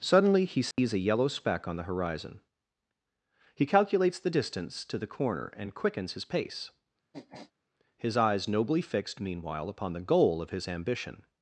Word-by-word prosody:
Suddenly 190 0 +7
he 135 -8 -1
sees 125 -1 0
a 95 -2 0
yellow 110 +5 +4
speck 140 - -2
on 85 - -4
the 90 0 -7
horizon. 90 -4 -5 1.1
He 145 - +1
calculates 195 0 +5
the 180 - -2
distance 110 - -2
to - - -5
the - - -6
corner - - -3
and - - -10
quickens 90 -2 -2
his - - -7
pace, - - -4 1.2
his 115 0 -3
eyes 105 -5 +3
nobly 115 +11 +2
fixed 165 - -4
meanwhile 85 -3 -6
upon 95 -4 -6
the 85 - -7
goal 85 -2 +4
of 80 - -10
his 95 0 -5
ambition. 90 +8 -5
105 Hz, 165 wpm, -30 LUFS, 90-145 Hz, 1.2 s, Suddenly